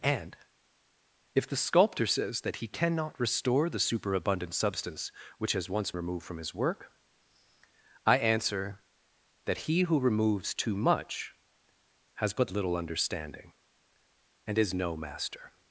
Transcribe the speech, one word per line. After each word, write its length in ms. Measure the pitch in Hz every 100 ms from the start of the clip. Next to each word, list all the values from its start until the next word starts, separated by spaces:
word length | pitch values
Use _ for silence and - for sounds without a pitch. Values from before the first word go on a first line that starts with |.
And 340 | - 127 82 - - _ _ _ _ _ _ _ _
if 140 | - -
the 80 |
sculptor 500 | 135 - 170 208 -
says 360 | 113 - 104 117
that 160 | 104 -
he 100 | 113
cannot 520 | - 170 165 156 -
restore 500 | 120 - 127 131 165
the 100 | 117
superabundant 760 | - 113 101 95 85 95 87
substance 580 | - 104 92 90 80 - - - -
which 160 | 107
has 160 | 95 87
once 220 | 101 101
removed 300 | 87 87 90
from 120 | - 82
his 160 | 80
work, 380 | 90 135 190 - _ _ _ _ _ _ _ _ _ _ -
I 120 | - 131
answer 640 | 113 110 - 101 98 98 _ _ _ _ _ _
that 140 | - 92
he 220 | - 170
who 180 | 170 156
removes 540 | 127 107 110 101 -
too 240 | - 113 98
much 560 | 135 113 78 - - _ _ _ _ _ _ _ _
has 180 | - 107
but 180 | - 123
little 260 | 98 92 87
understanding 760 | 85 80 - 85 76 - 87 _ _ _ _ _ _ _ _ _
and 140 | - 107
is 140 | 104
no 220 | 92 90
master. 580 | 80 78 71 - - - _ _